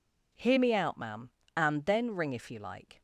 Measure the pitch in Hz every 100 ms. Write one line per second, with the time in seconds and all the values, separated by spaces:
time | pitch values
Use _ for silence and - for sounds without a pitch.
0 | _ _ _ _ 226 262 247 214 160 -
1 | 113 107 123 _ _ - 156 147 147 214
2 | 240 190 151 120 - 113 101 95 - -